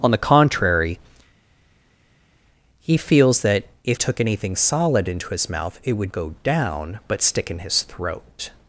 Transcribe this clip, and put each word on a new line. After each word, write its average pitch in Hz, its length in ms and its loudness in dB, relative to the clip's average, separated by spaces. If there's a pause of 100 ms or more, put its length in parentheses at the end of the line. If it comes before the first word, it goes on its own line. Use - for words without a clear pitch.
On 123 60 4
the 110 80 4
contrary, 90 800 2 (1800)
he 160 160 2
feels 135 420 4
that 101 240 0 (200)
if 120 160 -2
took - 260 -2
anything 104 360 -2
solid 147 520 0
into 90 220 -6
his - 180 -4
mouth, 82 360 -6
it 131 80 -2
would 101 200 -4
go 82 320 -8
down, 98 640 -4
but 104 140 -2
stick - 280 -2
in 87 100 -8
his - 220 -4
throat. - 680 -10 (200)